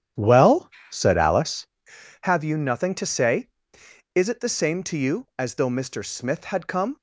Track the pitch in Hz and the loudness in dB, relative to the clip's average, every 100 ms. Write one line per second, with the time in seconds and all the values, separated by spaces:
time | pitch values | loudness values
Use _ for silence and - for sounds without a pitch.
0 | _ - 104 123 175 330 - - - - | _ -2 6 8 8 4 -2 -20 -16 0
1 | 104 85 78 92 156 - - _ _ - | 2 4 4 2 -2 -10 -14 _ _ -20
2 | - - - 175 156 156 139 120 180 190 | -20 -8 -2 -2 -2 -4 -2 -2 -4 -4
3 | 185 - 120 156 - _ _ _ - - | -6 0 0 0 -4 _ _ _ -20 -20
4 | _ 180 185 240 240 - 156 170 190 156 | _ -2 -2 -4 -6 -2 -2 -2 -6 -2
5 | 131 196 - - 123 - 127 123 131 117 | -2 -2 -6 -8 -8 -2 -2 -2 -6 -8
6 | 98 - 123 165 - 190 - 180 208 302 | -10 -8 -6 -6 -4 -6 -4 -4 -6 -6